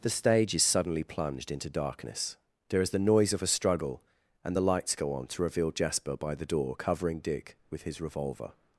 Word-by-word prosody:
(The 115 - 0
stage 110 -3 +4
is 80 - +7
suddenly 85 -3 +4
plunged 70 -7 -6
into 70 -1 -6
darkness, 70 -3 -4 0.3
there 95 - +3
is 95 - +1
the 100 0 0
noise 105 -1 +6
of 100 - -2
a - - -1
struggle, 65 -6 +2 0.4
and 90 - -4
the 95 - +2
lights 95 -1 +2
go 70 - -3
on 65 -2 -6
to - - -5
reveal 85 -1 0
Jasper - - -1
by 75 -1 -5
the - - -8
door 65 -1 -2
covering 80 -3 -2
Dick - - -6
with - - -9
his - - -8
revolver. 70 -4 -6
85 Hz, 205 wpm, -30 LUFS, 70-95 Hz, 0.4 s, is